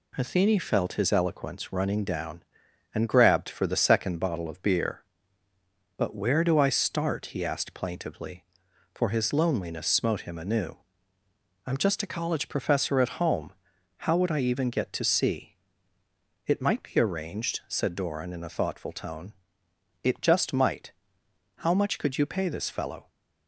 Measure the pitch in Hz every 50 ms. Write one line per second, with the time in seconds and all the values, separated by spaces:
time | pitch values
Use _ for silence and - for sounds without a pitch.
0 | _ _ - - 127 - - 180 190 214 220 185 - - 123 101 90 87 - -
1 | 98 - - 95 90 90 - - - 78 82 - - - - 92 98 98 101 107
2 | 101 95 87 78 82 82 80 85 _ _ _ _ _ _ _ _ _ _ - 110
3 | 113 214 - 127 120 98 87 80 82 - - - 98 85 90 - - - 113 -
4 | - 98 87 82 92 92 85 82 85 80 78 - - 104 92 87 80 - - -
5 | _ _ _ _ _ _ _ _ _ _ _ _ _ _ _ _ _ _ _ -
6 | 123 - - 107 101 113 139 156 165 170 160 151 139 139 - - - - - 156
7 | 151 151 - - - - - 92 87 80 78 - - - _ - - 90 87 82
8 | - 80 78 - 82 80 87 90 _ _ _ _ _ _ _ _ _ _ _ -
9 | 120 107 107 113 110 - - 143 165 170 147 104 90 85 82 80 80 - - -
10 | - 117 110 95 - 87 85 82 82 95 113 110 87 80 82 _ _ _ _ _
11 | _ _ _ _ _ _ _ _ _ _ _ _ _ 131 127 135 - 196 - -
12 | - - - 170 170 170 175 147 - _ - 139 - - 147 131 - - 139 131
13 | 127 - - - 175 165 120 82 73 76 - _ _ _ _ _ _ _ _ _
14 | - - 165 175 185 165 160 147 127 123 123 139 131 123 - 113 - - - -
15 | 117 - - - - 113 85 80 - _ _ _ _ _ _ _ _ _ _ _
16 | _ _ _ _ _ _ _ _ _ - 143 - 127 139 208 - - - - 147
17 | 120 101 87 80 78 82 87 104 117 - - - _ _ - - - 95 85 92
18 | 92 85 78 78 85 90 90 85 85 80 - - 95 85 80 - - 78 - -
19 | - 85 80 80 82 110 - _ _ _ _ _ _ _ _ _ _ _ _ _
20 | - 127 131 - - - 170 185 - - - 131 135 101 76 - - - _ _
21 | _ _ _ _ _ _ _ _ _ _ _ - - 165 180 196 202 202 - -
22 | - 139 131 - 147 - - 196 190 180 127 76 - - - - 76 67 80 78
23 | - _ _ _ _ _ _ _ _